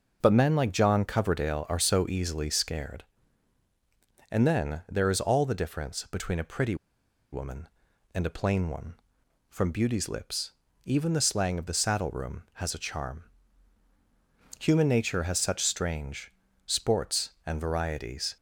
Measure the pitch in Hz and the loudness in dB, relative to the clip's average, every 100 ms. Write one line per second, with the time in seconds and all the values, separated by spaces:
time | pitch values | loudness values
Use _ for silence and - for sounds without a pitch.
0 | _ _ 110 107 143 156 123 95 104 104 | _ _ 6 8 6 4 2 4 6 6
1 | 101 - 98 82 76 76 76 87 - 95 | 4 0 2 2 0 -2 -2 0 2 2
2 | 87 92 85 78 76 - - 80 67 - | 2 0 -2 -2 -2 -2 -2 -6 -6 -12
3 | - _ _ _ _ _ _ _ _ _ | -18 _ _ _ _ _ _ _ _ _
4 | _ _ _ 110 135 156 73 78 - 98 | _ _ _ 2 4 4 0 -6 -4 0
5 | 95 92 - 131 139 120 82 - 73 - | 2 2 2 2 0 -2 -4 -4 -8 -10
6 | - 90 - 85 80 - 127 95 _ _ | -8 -8 -4 -4 -4 -4 -2 -2 _ _
7 | _ _ _ 67 67 65 87 _ _ _ | _ _ _ -10 -8 -10 -14 _ _ _
8 | _ 92 82 - 101 98 87 69 85 - | _ -4 -4 -2 0 0 0 -4 -10 -16
9 | _ _ _ _ _ - 92 85 120 113 | _ _ _ _ _ -2 -2 0 0 0
10 | - 57 - - - _ _ _ - 139 | -4 -6 -6 -8 -8 _ _ _ -2 0
11 | 165 160 - 107 92 87 85 85 - 104 | 2 2 0 2 0 0 -2 -2 0 0
12 | 85 65 64 - - - 87 - - 80 | -2 -4 -8 -10 -14 -6 -6 -6 -6 -6
13 | 65 73 - _ _ _ _ _ _ _ | -8 -10 -16 _ _ _ _ _ _ _
14 | _ _ _ _ _ - - 156 151 120 | _ _ _ _ _ -2 2 4 6 4
15 | - 95 85 87 - 92 - - 87 78 | 2 -2 0 0 0 0 -2 0 -2 -2
16 | 69 - - _ _ _ - - - 107 | -6 -10 -14 _ _ _ -6 -2 0 0
17 | - - - _ - 80 80 82 82 76 | 0 -4 -6 _ -6 -4 -2 0 -2 -4
18 | 60 69 - - | -8 -6 -8 -6